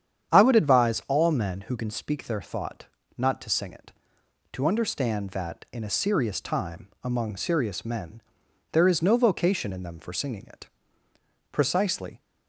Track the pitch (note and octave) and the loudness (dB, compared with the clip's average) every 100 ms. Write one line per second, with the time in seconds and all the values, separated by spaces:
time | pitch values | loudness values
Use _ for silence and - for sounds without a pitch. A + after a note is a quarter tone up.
0 | _ _ _ E3+ A#3+ A#3 C#3+ B2+ A#2+ - | _ _ _ 6 8 6 6 4 4 0
1 | - C#3+ E3+ C#3+ G2 F2+ - A#2+ A2+ - | -2 2 2 2 0 -4 -6 -6 -4 -6
2 | - C#3+ - G#2+ - G#2 E2+ - - _ | -4 -6 -2 -6 -4 -6 -6 -8 -20 _
3 | _ - B2+ B2+ - - F#2+ - - _ | _ -2 -2 0 -4 -4 -4 -12 -20 _
4 | _ _ _ _ _ - C#3+ G#3+ A3 - | _ _ _ _ _ -2 0 0 -2 -2
5 | B2 G#2+ G2 F#2+ E2+ - - A#2+ G#2+ - | -2 0 -4 -4 -6 -8 -12 -8 -4 -2
6 | G3+ G3 A#2 - - D3 F2+ E2+ - _ | 0 0 0 -4 -4 -4 -4 -8 -16 _
7 | B2+ B2 A2+ G2 - E3+ A2+ F2+ A#2 A#2 | -4 -2 -2 -6 -2 0 0 -4 -4 -4
8 | E2 A2+ _ _ _ _ _ D#3 F3+ E3+ | -6 -12 _ _ _ _ _ 2 4 4
9 | F3 A#3 A#3+ - F3 G3 G#2+ F#2 F2+ E2 | 2 4 4 2 0 0 -4 -6 -6 -8
10 | - E2+ C#3+ G2+ - - - _ _ _ | -8 -6 -6 -8 -10 -20 -20 _ _ _
11 | _ _ _ _ _ - C3+ F3+ G3+ - | _ _ _ _ _ 0 2 2 0 -2
12 | F#2 G#2 _ _ | -8 -10 _ _